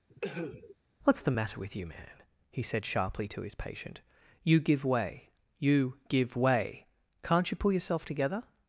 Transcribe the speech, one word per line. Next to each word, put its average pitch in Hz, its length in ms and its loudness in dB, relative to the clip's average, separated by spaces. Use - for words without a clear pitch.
"What's - 180 4
the 139 100 0
matter 110 280 -4
with 98 160 -8
you, 92 120 -8
man!" - 360 -16
he 123 120 -6
said 110 220 -2
sharply 98 440 -2
to - 140 -8
his - 120 -10
patient. - 460 -10
"You 160 160 8
give 147 240 2
way! 127 460 -2
You 139 400 2
give 127 280 2
way! 123 500 0
Can't 175 280 2
you 175 60 -2
pull 202 160 2
yourself 175 320 -2
together?" 156 400 -2